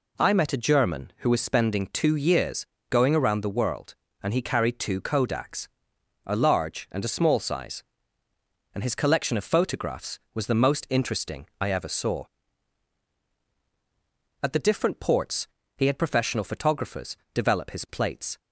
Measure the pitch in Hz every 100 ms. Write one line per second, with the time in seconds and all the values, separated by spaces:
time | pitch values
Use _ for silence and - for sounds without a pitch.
0 | _ - 175 208 151 131 127 147 107 73
1 | - _ 120 120 - 120 113 101 95 -
2 | 156 156 143 175 78 - - _ _ 120
3 | 131 156 123 104 104 104 104 58 - -
4 | _ _ 104 123 - 123 117 - - 95
5 | - 143 127 64 - - - _ _ _
6 | _ _ - 104 151 104 80 - - 95
7 | 98 - 165 123 - 67 57 - _ _
8 | _ _ _ _ _ _ _ 104 117 -
9 | 143 160 - 110 - 165 185 - 80 67
10 | - - _ 110 104 113 131 147 - 131
11 | 127 107 - 71 - _ 101 92 - -
12 | 117 82 - _ _ _ _ _ _ _
13 | _ _ _ _ _ _ _ _ _ _
14 | _ _ _ _ 135 156 202 214 214 -
15 | - 117 - - - _ _ _ 135 135
16 | 160 123 113 117 98 - 151 151 117 -
17 | 62 - _ - 117 98 - 92 - -
18 | 107 62 - - _